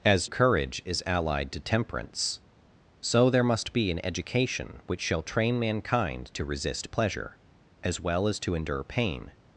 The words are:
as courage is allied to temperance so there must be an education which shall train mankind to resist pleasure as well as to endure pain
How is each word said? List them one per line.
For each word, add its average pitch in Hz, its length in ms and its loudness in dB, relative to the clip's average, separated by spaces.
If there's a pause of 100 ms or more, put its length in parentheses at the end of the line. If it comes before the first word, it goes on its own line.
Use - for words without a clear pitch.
as 98 240 6
courage 85 600 2
is 87 200 -4
allied 78 460 0
to 80 80 -8
temperance - 800 -2 (640)
so 123 280 4
there 123 140 6
must 120 300 2
be 107 180 2
an 80 140 -2
education 92 840 -2
which 90 140 -2
shall 80 220 -2
train 120 360 0
mankind 107 760 -2
to 80 100 -4
resist 71 460 -4
pleasure 90 480 -2 (440)
as 90 160 -2
well 87 300 0
as 101 100 -2
to 92 160 -2
endure 73 300 -2
pain 82 480 -4 (240)